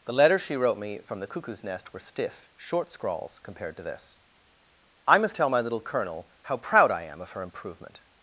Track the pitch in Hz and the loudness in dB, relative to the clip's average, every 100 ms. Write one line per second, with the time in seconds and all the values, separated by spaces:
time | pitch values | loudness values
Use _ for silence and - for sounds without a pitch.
0 | - 127 151 185 - 139 123 104 104 101 | 0 6 8 6 0 2 2 2 -4 -8
1 | - 101 98 - - 104 104 92 - - | -8 -8 -6 -8 -8 -8 -8 -8 -10 -14
2 | - - 120 - - _ - 175 - - | -10 -6 -6 -6 -20 _ -4 -4 -4 -6
3 | 104 82 - - - - 85 80 82 - | -4 -4 -8 -14 -16 -10 -10 -8 -10 -10
4 | - - _ _ _ _ _ _ _ _ | -14 -18 _ _ _ _ _ _ _ _
5 | - 180 220 - 143 123 117 113 - 135 | 4 4 4 2 2 2 0 -4 -4 -4
6 | 92 82 - _ - 131 - 214 139 87 | -2 -6 -12 _ -8 -8 4 6 8 4
7 | 80 73 90 101 90 - 98 82 - - | -4 -12 -10 -8 -10 -10 -12 -12 -18 -20
8 | _ _ | _ _